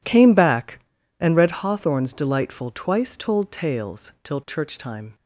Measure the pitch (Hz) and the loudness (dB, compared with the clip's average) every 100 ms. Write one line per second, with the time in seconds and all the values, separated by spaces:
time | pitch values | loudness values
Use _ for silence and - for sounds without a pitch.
0 | - 233 247 202 170 120 - - _ _ | 2 6 8 8 4 0 -6 -20 _ _
1 | _ _ 170 165 170 - 196 208 170 135 | _ _ 2 4 2 0 -6 -4 -2 -2
2 | 131 - 139 135 123 - 123 - - 202 | -4 -4 -4 -2 -4 -8 -12 -8 -4 -2
3 | 254 - - 208 196 - 165 123 104 104 | -4 -6 -4 -2 -4 -6 -4 -4 -6 -12
4 | - _ - 139 - - 147 - 131 107 | -18 _ -10 -8 -8 -8 -8 -10 -10 -12
5 | 107 - | -14 -18